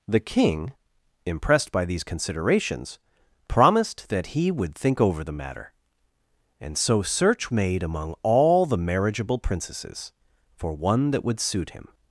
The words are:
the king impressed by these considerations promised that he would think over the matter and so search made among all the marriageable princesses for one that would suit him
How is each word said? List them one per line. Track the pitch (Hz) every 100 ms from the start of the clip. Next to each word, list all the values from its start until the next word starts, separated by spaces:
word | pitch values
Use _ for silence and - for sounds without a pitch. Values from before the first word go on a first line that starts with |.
| -
the | 110
king | - 240 214 78 85 - _ _ _ _
impressed | - 82 - 147 -
by | 95
these | 90 85
considerations | - 85 - 80 90 208 - 64 65 - _ _ _ _ -
promised | 117 139 220 220 - -
that | 98 85
he | 143 175
would | 165 85
think | 71 135 131
over | 107 78
the | 78
matter | 73 67 60 53 _ _ _ _ _ _ _ _ _
and | 76 76
so | - 110
search | 95 - 185 240 -
made | 113 92 90
among | 85 80 78 80
all | 110 120 156 180 170
the | 104
marriageable | 87 92 104 104 107 127
princesses | - 87 - - - - - _ _ _ _ _
for | 85
one | 76 87 117 143
that | 139
would | 127 113
suit | - 101 80
him | - - _ _